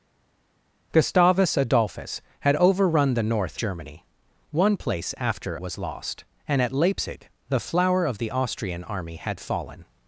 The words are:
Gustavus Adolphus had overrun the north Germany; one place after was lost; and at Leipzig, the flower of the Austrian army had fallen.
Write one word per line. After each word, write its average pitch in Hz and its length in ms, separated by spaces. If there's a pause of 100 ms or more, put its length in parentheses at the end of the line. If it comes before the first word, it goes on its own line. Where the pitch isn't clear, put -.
(920)
Gustavus 175 640
Adolphus 131 640 (200)
had 143 160
overrun 175 580
the 113 80
north 107 380
Germany; 78 500 (460)
one 196 260
place 87 420
after 107 380
was 87 220
lost; 82 460 (240)
and 139 120
at 120 140
Leipzig, 147 560 (200)
the 135 100
flower 180 480
of 117 100
the 113 140
Austrian 104 520
army 85 340
had 101 220
fallen. 85 460 (220)